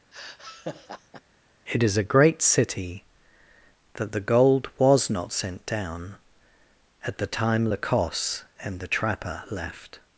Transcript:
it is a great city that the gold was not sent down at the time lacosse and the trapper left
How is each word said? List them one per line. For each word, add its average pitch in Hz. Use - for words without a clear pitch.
it 117
is 104
a 107
great 143
city 95
that 107
the 107
gold 127
was 135
not 90
sent -
down 90
at -
the 104
time 113
lacosse -
and 92
the 92
trapper 92
left -